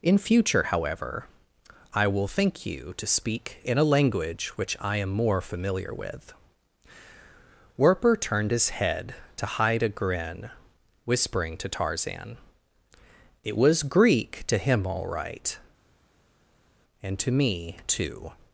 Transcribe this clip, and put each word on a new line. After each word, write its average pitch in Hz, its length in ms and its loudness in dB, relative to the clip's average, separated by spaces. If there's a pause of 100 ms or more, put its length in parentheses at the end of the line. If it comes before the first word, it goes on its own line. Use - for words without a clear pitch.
In 185 140 6
future, 220 460 4
however, 80 600 -2 (680)
I 104 140 2
will 101 200 2
thank - 380 0
you 73 320 -8
to - 80 -8
speak - 580 -4
in 120 120 0
a 147 80 4
language 120 720 0
which - 240 -6
I 104 160 -2
am 98 140 -2
more 101 320 2
familiar 95 500 -4
with." - 400 -10 (1400)
Werper 190 400 6
turned 104 340 -2
his 120 200 0
head 90 440 -2 (220)
to - 80 -4
hide 113 380 0
a 110 80 2
grin, 90 600 -4 (520)
whispering 87 540 -2
to - 100 -8
Tarzan: 82 720 -4 (1040)
"It 107 140 -4
was 151 240 6
Greek 160 640 4
to 113 100 2
him 107 300 2
all 90 200 -4
right, 82 520 -6 (1400)
and 98 160 -4
to - 140 -2
me, 92 560 -2
too." 80 440 -4 (220)